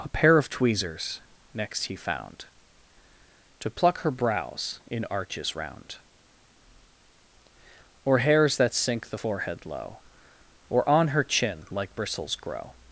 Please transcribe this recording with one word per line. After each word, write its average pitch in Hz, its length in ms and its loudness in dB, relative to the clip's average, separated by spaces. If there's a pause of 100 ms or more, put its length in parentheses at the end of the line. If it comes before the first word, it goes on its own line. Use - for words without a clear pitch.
A - 40 -12
pair 160 320 6
of 139 100 -2
tweezers 98 680 0 (340)
next - 320 -6
he 95 100 -6
found, 62 500 -8 (1120)
To - 100 -4
pluck - 320 2
her 160 80 0
brows 117 720 -2 (100)
in 113 220 -4
arches 92 440 -6
round; 73 420 -12 (2000)
Or 135 160 4
hairs 151 380 4
that 123 160 4
sink - 380 -4
the 110 80 -8
forehead 98 500 -6
low, 65 360 -10 (680)
Or - 180 2
on 160 220 4
her 143 160 2
chin 92 440 -2
like 98 260 -4
bristles 95 400 -6
grow. 55 380 -10 (180)